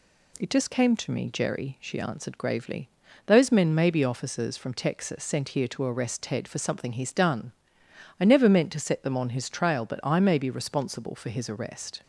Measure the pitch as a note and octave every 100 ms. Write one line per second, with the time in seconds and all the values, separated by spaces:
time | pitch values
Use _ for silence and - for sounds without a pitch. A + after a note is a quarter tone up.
0 | _ _ _ - F#3+ C4+ - - B3 A3+
1 | - B2 B2 A#2+ A#2+ - C3+ C3+ - -
2 | F2+ - - - B2 A#2 - - C3+ _
3 | _ - - A3 C4+ G#3+ E3 D#3 F3 E3
4 | C3 A#2+ B2+ - A#2 - C3 B2 D#3 -
5 | - - - D#3 C3+ C#3+ B2 - C3 A#2+
6 | A#2+ - - B2+ - D3+ - - B2 A#2
7 | C3 - F3+ A#2+ A#2+ _ _ _ _ -
8 | - _ F#3 C#4 A#3 F#3+ D#3+ D3+ - -
9 | C#3 B2+ B2 B2 - - F3 C#3+ A2+ -
10 | C#3 E3 G3 D#3 C3 A#2+ - D3+ B2 -
11 | A2+ - - G#2 A#2 G#2+ A2+ - - -